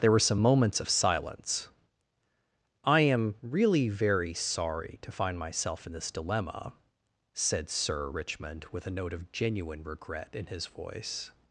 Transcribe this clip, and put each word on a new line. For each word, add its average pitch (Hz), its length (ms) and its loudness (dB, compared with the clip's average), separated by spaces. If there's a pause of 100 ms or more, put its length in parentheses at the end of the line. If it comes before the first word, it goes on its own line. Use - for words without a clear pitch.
There 113 100 8
were 110 80 8
some 107 220 4
moments 120 420 6
of - 80 -6
silence. - 800 0 (1160)
"I 151 160 6
am 117 400 4
really 151 480 2
very 101 440 2
sorry 82 680 -4
to - 100 -12
find 92 280 -2
myself 82 480 -6
in 85 60 -10
this 80 180 -8
dilemma," 87 640 -6 (580)
said - 360 -2
Sir 73 400 -4
Richmond 78 600 -8
with - 160 -8
a 95 40 -6
note 92 220 -4
of 87 180 -10
genuine 87 520 -4
regret 78 520 -10
in 95 120 -6
his 82 200 -8
voice. - 640 -10 (200)